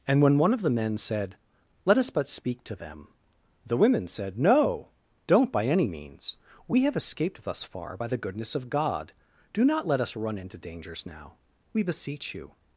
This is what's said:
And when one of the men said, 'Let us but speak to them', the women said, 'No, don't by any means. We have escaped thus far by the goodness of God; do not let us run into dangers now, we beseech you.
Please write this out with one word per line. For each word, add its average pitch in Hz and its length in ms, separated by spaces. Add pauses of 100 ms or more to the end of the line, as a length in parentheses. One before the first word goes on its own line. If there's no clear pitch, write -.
And 139 140
when 143 160
one 175 160
of 240 80
the 180 80
men 110 280
said, 104 400 (480)
'Let 208 120
us 254 120
but 143 180
speak - 380
to 107 100
them', 76 340 (560)
the 117 120
women 175 300
said, 98 300
'No, 151 500 (400)
don't 233 260
by 107 140
any 151 220
means. 73 480 (320)
We 254 160
have 277 120
escaped - 480
thus - 200
far 87 340
by 117 120
the 117 100
goodness 104 360
of 127 160
God; 117 420 (400)
do 220 120
not 311 220
let 139 140
us - 160
run 110 220
into 95 200
dangers 85 480
now, 76 320 (340)
we 220 100
beseech 151 520
you. 71 180 (240)